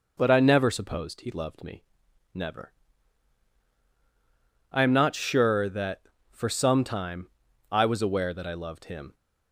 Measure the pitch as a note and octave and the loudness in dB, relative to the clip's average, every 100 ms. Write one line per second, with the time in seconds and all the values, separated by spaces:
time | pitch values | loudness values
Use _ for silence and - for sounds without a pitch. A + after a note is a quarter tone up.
0 | _ - B2+ C3 C3+ C#3 B2+ - G2 F2 | _ -2 4 6 6 6 4 -2 -8 -8
1 | E2 - A#2+ F2 D#2 - E2 - _ _ | -8 -12 -10 -8 -10 -10 -16 -16 _ _
2 | _ _ _ F#2 E2 - - _ _ _ | _ _ _ -10 -8 -10 -20 _ _ _
3 | _ _ _ _ _ _ _ _ _ _ | _ _ _ _ _ _ _ _ _ _
4 | _ _ _ _ _ _ _ C3+ C3 C3 | _ _ _ _ _ _ _ 0 4 4
5 | D3+ - - C#3 A#2 G#2+ G2+ G2+ G2 - | 2 0 0 2 4 2 0 -4 -6 -8
6 | _ _ _ _ A2+ - C3 C3 B2+ G#2 | _ _ _ _ -6 0 2 2 0 -6
7 | F2+ F2 F2 _ _ _ _ G#2 A2+ A2+ | -6 -10 -14 _ _ _ _ 0 2 0
8 | G#2+ F#2+ F2+ F2 F2 E2+ E2 F2 - E2+ | -2 -2 -4 -6 -10 -10 -12 -14 -14 -14
9 | C#2+ _ _ _ _ | -14 _ _ _ _